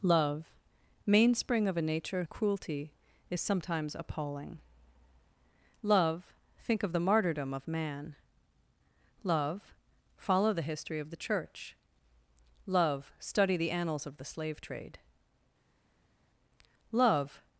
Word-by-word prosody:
Love, 160 -3 +3 0.6
mainspring 225 +1 +5
of 185 -3 -1
a - - +2
nature 160 +3 -1
cruelty 160 -6 -2 0.4
is 180 - -1
sometimes 165 -6 -1
appalling? 145 -2 -6 1.2
Love? 180 -5 +3 0.3
Think 220 -3 0
of 190 -4 -1
the 175 - +2
"martyrdom 170 -8 +2
of 135 0 -7
man!" 155 -2 -4 1.1
Love? 165 +1 -1 0.4
Follow 200 +3 +3
the 165 -4 -3
History 155 0 -4
of 150 0 -6
the 165 - -10
Church! - - -4 0.9
Love? 155 -7 +1
Study 195 -3 +2
the 165 -1 0
annals 165 -4 -1
of 145 -1 -11
the 130 - -11
slave 155 0 -6
trade! - - -10 1.9
Love? 225 - +3
165 Hz, 110 wpm, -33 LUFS, 150-190 Hz, 1.9 s, mainspring